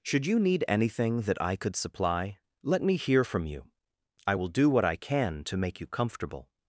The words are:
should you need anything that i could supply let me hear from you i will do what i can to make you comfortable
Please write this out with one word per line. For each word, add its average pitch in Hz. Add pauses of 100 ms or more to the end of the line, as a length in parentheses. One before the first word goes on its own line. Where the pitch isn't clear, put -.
should 139
you 220
need 185
anything 113
that 101
i 90
could 98
supply 90 (240)
let 180
me 190
hear 131
from 92
you 73 (580)
i 98
will 92
do 135
what 120
i 82
can 92
to -
make 92
you 85
comfortable 87 (180)